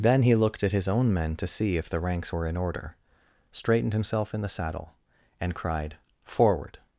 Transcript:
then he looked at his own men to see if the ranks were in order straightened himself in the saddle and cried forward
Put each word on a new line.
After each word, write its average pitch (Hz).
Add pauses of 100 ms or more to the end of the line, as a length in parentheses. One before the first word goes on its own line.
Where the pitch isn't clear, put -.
then 127
he 120
looked 110
at 98
his 98
own 110
men 80
to -
see 95
if 80
the 87
ranks 87
were 82
in 82
order 87 (560)
straightened 117
himself 107
in 107
the 104
saddle 80 (480)
and 87
cried 78 (260)
forward 92 (200)